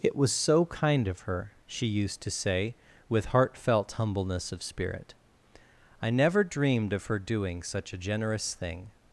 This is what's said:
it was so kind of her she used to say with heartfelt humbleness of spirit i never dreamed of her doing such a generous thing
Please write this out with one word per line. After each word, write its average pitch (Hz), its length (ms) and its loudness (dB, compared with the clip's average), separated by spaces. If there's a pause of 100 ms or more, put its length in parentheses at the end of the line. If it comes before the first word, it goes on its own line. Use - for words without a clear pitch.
it - 140 2
was 139 180 4
so 165 320 4
kind 147 420 2
of 92 140 -4
her 95 320 -4 (120)
she - 200 -6
used 104 360 0
to 101 100 -6
say 101 440 -2 (320)
with 110 180 2
heartfelt 123 680 2
humbleness 95 640 -2
of 92 100 -10
spirit - 520 -8 (840)
i 113 100 -2
never 170 340 4
dreamed 127 480 2
of 98 140 -2
her 107 120 0
doing 95 440 -2
such - 300 -6
a 98 40 -10
generous 107 580 -2
thing 90 360 -8 (220)